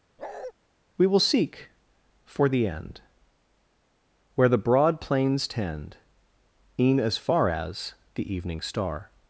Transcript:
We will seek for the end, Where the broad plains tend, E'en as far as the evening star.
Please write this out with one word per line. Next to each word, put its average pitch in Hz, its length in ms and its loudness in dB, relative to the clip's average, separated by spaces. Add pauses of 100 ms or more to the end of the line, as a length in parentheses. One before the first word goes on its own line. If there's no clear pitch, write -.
(960)
We 185 80 6
will 190 140 4
seek - 500 0 (540)
for - 240 0
the 123 200 2
end, 80 340 -10 (1300)
Where 127 120 6
the 120 100 4
broad 139 440 2
plains 135 460 0
tend, 80 500 -6 (800)
E'en 131 200 4
as 110 180 0
far 143 320 0
as 82 460 -6 (180)
the 101 200 -6
evening 85 280 -6
star. 90 500 -6 (180)